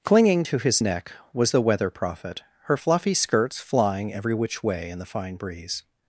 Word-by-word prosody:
Clinging 205 -5 +6
to 145 -3 -2
his 120 -3 +3
neck 95 -6 -2 0.2
was 120 -2 +2
the 135 - +4
Weather 110 -4 +2
Prophet, - - -8 0.2
her 145 - +2
fluffy 170 +7 +1
skirts 120 -6 +2
flying 100 +1 0
every 115 +3 -3
which 115 0 -3
way 90 -6 -3
in 90 +1 -11
the 90 - -10
fine 95 0 -8
breeze. 90 -3 -7
110 Hz, 185 wpm, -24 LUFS, 95-135 Hz, 0.2 s, Clinging